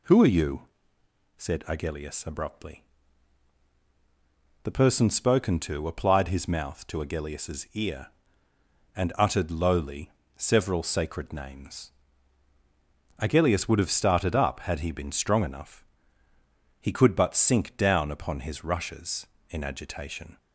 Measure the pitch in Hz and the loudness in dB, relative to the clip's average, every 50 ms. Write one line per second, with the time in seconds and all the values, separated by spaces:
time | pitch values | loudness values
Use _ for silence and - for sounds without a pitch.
0 | _ - 175 233 233 139 95 85 76 71 69 65 - _ _ _ _ _ _ _ | _ 8 8 8 8 8 6 4 2 0 -2 -8 -12 _ _ _ _ _ _ _
1 | _ _ _ _ _ _ _ _ - - 85 76 - - 82 73 76 80 76 73 | _ _ _ _ _ _ _ _ -4 -4 -4 -4 -4 -6 -6 -4 -4 -6 -6 -8
2 | 71 73 - - - 82 76 80 78 73 - _ - 78 73 - _ _ _ _ | -12 -12 -12 -10 -10 -10 -8 -6 -8 -8 -8 _ -18 -18 -18 -18 _ _ _ _
3 | _ _ _ _ _ _ _ _ _ _ _ _ _ _ _ _ _ _ _ _ | _ _ _ _ _ _ _ _ _ _ _ _ _ _ _ _ _ _ _ _
4 | _ _ _ _ _ _ _ _ _ _ _ _ _ 110 - - 135 131 - - | _ _ _ _ _ _ _ _ _ _ _ _ _ -6 2 4 4 4 6 4
5 | 123 104 - - - 123 127 135 - - 87 80 - - 76 73 76 80 - - | 4 4 2 2 2 2 2 2 2 0 -2 -2 -2 -4 -6 -4 -4 -6 -6 -2
6 | - 98 95 98 92 82 95 87 - - 85 80 73 69 - - - - - 80 | 2 4 4 4 4 2 -2 -2 -2 -2 -2 -2 -2 -6 -10 -14 -14 -8 -6 -6
7 | 76 71 85 80 76 76 76 73 - - 76 71 - _ _ 107 110 95 71 67 | -6 -4 -4 -6 -6 -6 -8 -10 -10 -10 -10 -12 -12 _ _ -4 -4 -4 -4 -8
8 | 65 - _ _ _ _ _ _ _ _ _ _ _ _ _ _ _ _ _ 95 | -14 -18 _ _ _ _ _ _ _ _ _ _ _ _ _ _ _ _ _ -2
9 | 92 85 - - 104 104 - 107 90 80 85 80 87 90 92 87 76 67 71 71 | -2 -2 2 2 0 2 2 0 -2 -2 -2 0 2 2 2 2 0 -4 -10 -12
10 | 78 _ _ _ _ _ _ - - - 117 110 90 98 92 85 80 - - 92 | -14 _ _ _ _ _ _ -10 -2 2 2 2 2 2 -2 -2 -2 -2 -2 -2
11 | 82 - - - 69 65 - 73 67 67 67 67 69 73 - - - - _ _ | -2 -2 -6 -10 -10 -10 -10 -12 -12 -12 -14 -16 -18 -16 -16 -16 -18 -18 _ _
12 | _ _ _ _ _ _ _ _ _ _ _ _ _ _ _ _ _ _ _ _ | _ _ _ _ _ _ _ _ _ _ _ _ _ _ _ _ _ _ _ _
13 | _ _ _ - 110 98 - 156 165 139 104 92 - - 113 101 95 - - - | _ _ _ -4 -2 2 4 4 6 6 4 2 2 2 2 2 2 0 -2 0
14 | - 101 90 87 95 92 - 131 131 71 - - - - 87 73 82 82 73 71 | 2 4 2 4 2 2 2 2 0 0 -2 -6 -4 -4 -4 -2 -2 -6 -6 -6
15 | 69 71 - - - - 104 113 98 69 67 67 69 - - - _ _ _ _ | -10 -8 -6 -6 0 2 2 2 2 -2 -6 -12 -14 -16 -20 -20 _ _ _ _
16 | _ _ _ _ _ _ _ _ _ _ _ _ _ _ _ _ _ 107 95 - | _ _ _ _ _ _ _ _ _ _ _ _ _ _ _ _ _ -6 2 4
17 | 131 117 92 - 92 - - - - - 131 110 85 - _ - 101 98 95 85 | 4 4 6 4 0 2 2 -2 0 2 2 0 0 -2 _ 0 2 4 4 4
18 | 76 73 73 - - - 76 71 71 82 73 - - 80 87 85 - - - - | 2 -2 -6 -6 -6 -6 -6 -6 -6 -8 -10 -8 -4 -4 -4 -4 -4 -10 -12 -12
19 | - - - - - _ _ _ _ _ - 80 71 69 67 - 78 - - - | -10 -10 -10 -10 -12 _ _ _ _ _ -8 -6 -6 -6 -8 -10 -12 -12 -12 -12
20 | 73 - - - - - - _ _ _ | -10 -12 -12 -14 -14 -16 -20 _ _ _